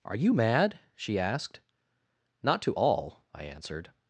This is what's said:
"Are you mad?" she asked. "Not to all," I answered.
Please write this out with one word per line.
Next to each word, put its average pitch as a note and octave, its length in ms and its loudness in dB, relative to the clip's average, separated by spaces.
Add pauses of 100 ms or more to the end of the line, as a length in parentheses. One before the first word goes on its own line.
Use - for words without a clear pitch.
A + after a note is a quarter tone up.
"Are - 120 -6
you F3+ 180 2
mad?" C3+ 480 4 (160)
she G#2 240 -2
asked. G#2 400 -4 (800)
"Not D3 220 0
to - 100 0
all," - 520 0 (100)
I D2 100 -12
answered. D2+ 460 -12 (200)